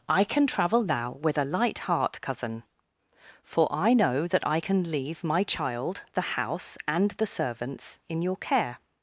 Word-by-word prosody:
"I 195 - +6
can 285 +7 +3
travel 230 0 +2
now 125 - -1
with 150 +3 -1
a 145 - +3
light 195 +11 +1
heart, 175 -2 0
cousin, 115 -4 -5 0.8
for - - +2
I 225 +5 +3
know 170 - +3
that 185 +1 +1
I 155 +1 +2
can 185 +1 0
leave 155 +2 -4
my 165 +3 +2
child, 120 -10 -2
the - - -1
house - - -2
and 185 +7 +2
the 220 +2 -1
servants 125 - -4
in 165 0 -2
your 185 +1 -1
care. 120 -8 0
165 Hz, 175 wpm, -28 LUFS, 135-195 Hz, 0.8 s, I